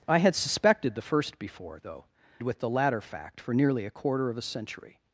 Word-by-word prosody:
I 165 +2 +5
had 185 -1 +5
suspected 145 - +3
the 115 - -6
first 150 +6 -2
before, - - -13
though, - - -14 0.4
with 125 -1 -4
the - - -3
latter 130 -2 +1
fact 100 - -14
for 120 - -5
nearly 130 -5 +3
a 105 - -8
quarter 130 -2 -2
of 120 - -5
a 120 - -7
century. 110 -1 -9
130 Hz, 210 wpm, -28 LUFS, 115-145 Hz, 0.4 s, I